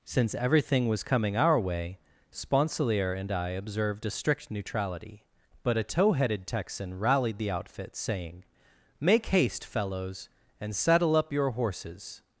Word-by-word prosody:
Since 120 Hz, -4 st, 0 dB
everything 135 Hz, -1 st, +3 dB
was 110 Hz, -2 st, 0 dB
coming 110 Hz, -5 st, 0 dB
our 160 Hz, +3 st, +5 dB
way, 90 Hz, -2 st, -4 dB, 0.3 s
Sponsilier 130 Hz, -, +1 dB
and 95 Hz, +2 st, -6 dB
I 90 Hz, -2 st, -2 dB
observed 105 Hz, +3 st, -3 dB
a 105 Hz, -, -2 dB
strict 150 Hz, +5 st, -1 dB
neutrality, 105 Hz, 0 st, -5 dB, 0.4 s
but 120 Hz, -2 st, +1 dB
a 110 Hz, -, +1 dB
tow 185 Hz, -, +3 dB
headed 110 Hz, -, 0 dB
Texan 95 Hz, +1 st, -5 dB
rallied 120 Hz, -1 st, +2 dB
the 105 Hz, -2 st, -2 dB
outfit, 90 Hz, -, -7 dB
saying: 90 Hz, 0 st, -5 dB, 0.5 s
"Make 210 Hz, -, +4 dB
haste, 190 Hz, -2 st, +2 dB
fellows, 95 Hz, -3 st, -5 dB, 0.3 s
and 105 Hz, 0 st, -6 dB
saddle 165 Hz, -, +4 dB
up 155 Hz, -1 st, +2 dB
your 140 Hz, -2 st, +1 dB
horses. 100 Hz, -6 st, -6 dB
110 Hz, 145 wpm, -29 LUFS, 95-135 Hz, 0.5 s, our